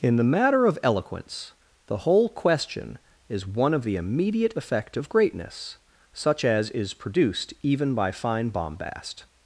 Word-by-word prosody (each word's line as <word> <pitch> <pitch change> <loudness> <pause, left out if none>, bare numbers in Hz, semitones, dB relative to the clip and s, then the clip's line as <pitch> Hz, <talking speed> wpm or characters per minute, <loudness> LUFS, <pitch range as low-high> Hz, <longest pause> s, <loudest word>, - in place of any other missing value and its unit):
In 120 -1 +4
the 120 - +3
matter 250 - +5
of 210 - +3
eloquence, 115 -7 -3 0.3
the 100 - -4
whole 195 - +5
question 170 - -1 0.3
is 100 -1 -5
one 120 +9 +1
of 155 -5 +1
the 105 -4 -2
immediate 180 - 0
effect 110 -7 -4
of 145 - -5
greatness, 220 +6 0 0.3
such 150 -1 0
as 110 -3 +2
is 100 -4 -4
produced - - 0
even 140 -1 +1
by 100 -5 0
fine 115 +2 -2
bombast. 80 -7 -8
125 Hz, 150 wpm, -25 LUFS, 105-165 Hz, 0.3 s, matter